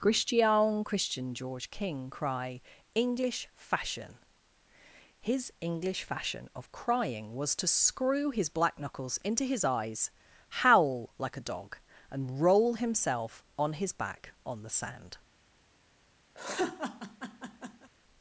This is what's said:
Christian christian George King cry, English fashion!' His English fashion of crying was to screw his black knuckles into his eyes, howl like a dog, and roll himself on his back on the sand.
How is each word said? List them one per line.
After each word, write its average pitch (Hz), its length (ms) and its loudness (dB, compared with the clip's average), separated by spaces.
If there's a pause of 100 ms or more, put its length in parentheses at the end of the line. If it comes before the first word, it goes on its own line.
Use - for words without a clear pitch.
Christian 214 800 4
christian 127 520 -2
George 127 340 -8
King 143 400 -4
cry, 127 500 -4 (360)
English 247 600 0
fashion!' - 640 -6 (1000)
His 254 420 -2
English 170 440 -2
fashion 127 500 -6
of - 160 -12
crying 120 640 -2
was 139 220 -2
to 185 100 -2
screw 277 640 2
his 220 180 0
black 165 300 0
knuckles 135 440 -6
into 220 200 0
his 254 200 0
eyes, 113 460 0 (400)
howl 147 680 6
like 127 180 -4
a - 20 -8
dog, 101 380 -8 (320)
and 135 320 -4
roll 202 320 8
himself 190 720 -2 (140)
on 151 160 2
his 180 180 -2
back - 420 -8 (120)
on 117 160 -8
the 110 80 -14
sand. - 480 -8 (3000)